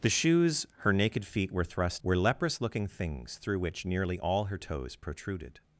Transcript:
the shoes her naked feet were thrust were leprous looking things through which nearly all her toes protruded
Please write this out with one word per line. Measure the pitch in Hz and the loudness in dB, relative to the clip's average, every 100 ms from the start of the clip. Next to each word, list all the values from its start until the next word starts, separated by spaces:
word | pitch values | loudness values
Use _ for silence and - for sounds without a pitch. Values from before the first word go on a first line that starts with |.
the | 113 | 2
shoes | - 165 170 170 151 - _ | 4 4 6 4 2 -8 _
her | 104 | 2
naked | 98 107 - | 4 4 0
feet | 101 107 95 | -4 -2 0
were | 92 | 0
thrust | 82 - 87 - | -2 0 -2 0
were | 92 90 | 0 4
leprous | 101 139 165 - | 4 2 -2 -2
looking | 117 117 101 | -4 -2 -4
things | - 87 71 58 - | -4 -4 -4 -10 -10
through | - 98 | -2 0
which | 87 - | -2 -4
nearly | 90 92 92 90 | -2 0 0 -2
all | 85 98 | 0 0
her | 101 98 | -2 -6
toes | - 76 62 - | -6 -6 -6 -10
protruded | - 73 - 95 62 - _ | -10 -8 -6 -8 -8 -16 _